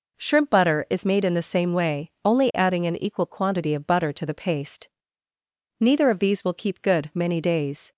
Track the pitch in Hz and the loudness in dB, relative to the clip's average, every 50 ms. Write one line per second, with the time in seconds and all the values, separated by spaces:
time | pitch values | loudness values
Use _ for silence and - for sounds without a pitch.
0 | _ _ _ _ - - 294 302 294 - - 190 180 170 156 151 - _ 185 185 | _ _ _ _ -4 2 2 2 2 4 4 4 4 4 2 0 0 _ -4 -2
1 | - 190 196 202 190 180 175 170 165 - - 180 175 175 175 180 170 160 147 143 | 0 0 0 2 2 2 0 0 -2 -2 -2 0 0 0 0 0 0 0 -2 -4
2 | 160 - _ _ _ 202 233 262 269 247 - - 190 185 180 175 175 170 170 - | -6 -10 _ _ _ 0 2 2 2 2 2 0 0 0 0 0 -2 -2 -4 -4
3 | - 208 _ - 175 _ - - 190 190 196 180 160 151 151 147 147 - 175 180 | -6 -6 _ -4 -4 _ -2 -4 -2 -2 -2 -2 -2 -2 -4 -4 0 0 0 0
4 | 170 147 143 - 165 147 147 - - 185 160 143 139 - - - - _ _ _ | 0 -2 -4 -6 -6 -8 -8 -6 -4 -4 -4 -4 -4 -8 -12 -14 -16 _ _ _
5 | _ _ _ _ _ _ _ _ _ _ _ _ _ _ _ _ 220 240 285 294 | _ _ _ _ _ _ _ _ _ _ _ _ _ _ _ _ 2 2 4 4
6 | 302 262 214 175 202 196 202 - - 185 175 - - 208 180 _ - 202 185 160 | 2 2 2 2 0 0 0 0 -2 -4 -6 -2 -4 -6 -6 _ 0 0 0 0
7 | 143 151 _ 175 175 175 175 165 156 175 170 160 147 139 143 - - - _ | 0 -4 _ -4 -2 -2 -2 -2 0 0 0 0 -2 -4 -6 -10 -14 -16 _